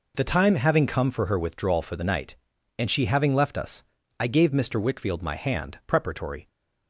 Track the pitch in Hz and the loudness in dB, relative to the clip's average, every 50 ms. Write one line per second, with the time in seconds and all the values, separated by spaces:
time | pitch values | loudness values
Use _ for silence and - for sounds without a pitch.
0 | _ _ _ - - - - 185 190 208 202 135 113 156 151 160 143 - - 131 | _ _ _ -4 -2 2 2 4 4 4 4 4 2 4 4 4 2 4 2 0
1 | 127 135 - - 104 85 104 90 82 82 - - - 95 90 82 78 - 87 82 | 0 0 0 -2 -2 0 0 0 0 -4 -4 -2 0 0 0 0 0 -4 -6 -4
2 | 87 95 92 78 65 - - _ _ _ _ _ _ _ _ - 117 101 - 147 | -2 -2 -2 -2 -4 -8 -16 _ _ _ _ _ _ _ _ -6 -4 -2 0 0
3 | 127 95 135 143 147 143 135 135 143 - - 87 - - - - _ _ _ _ | 0 0 2 2 2 2 2 2 0 0 -2 -6 -4 -4 -6 -8 _ _ _ _
4 | _ _ _ _ 117 120 117 156 170 151 135 139 123 - - 110 101 127 - - | _ _ _ _ -4 2 4 4 4 4 4 0 0 0 -2 0 0 0 -2 -2
5 | - 98 87 80 85 78 73 - - 139 123 80 69 69 69 - _ - - 160 | -4 -4 -4 -2 -4 -6 -6 -4 -4 -4 -2 -2 -4 -8 -12 -16 _ -2 -2 -2
6 | - - 73 - - 73 71 76 - _ _ _ _ _ _ _ _ | 0 -2 -8 -6 -8 -8 -8 -10 -12 _ _ _ _ _ _ _ _